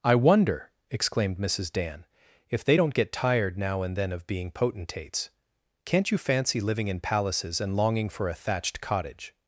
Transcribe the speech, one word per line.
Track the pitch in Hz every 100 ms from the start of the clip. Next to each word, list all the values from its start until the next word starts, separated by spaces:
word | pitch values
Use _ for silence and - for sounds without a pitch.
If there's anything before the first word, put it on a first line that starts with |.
"I | 123
wonder," | 120 135 208 165 78 - _ _
exclaimed | 110 - - 98 92
Missus | 98 - 90
Dan, | 95 85 76 - _ _ _ _
"if | 117
they | -
don't | 160 160
get | 127 107
tired | - 127 123 98 90
now | 98 98
and | 92 92
then | 95
of | 87 -
being | 95 90
potentates. | - 123 104 85 87 80 - - _ _ _ _ _
Can't | - 170 196
you | 208
fancy | - 131 127 120
living | 101 107 104
in | 92
palaces | - 107 101 - 85 85
and | 98
longing | 98 107 113 107
for | - 92
a |
thatched | 80 - 92 - -
cottage?" | - 101 76 - - _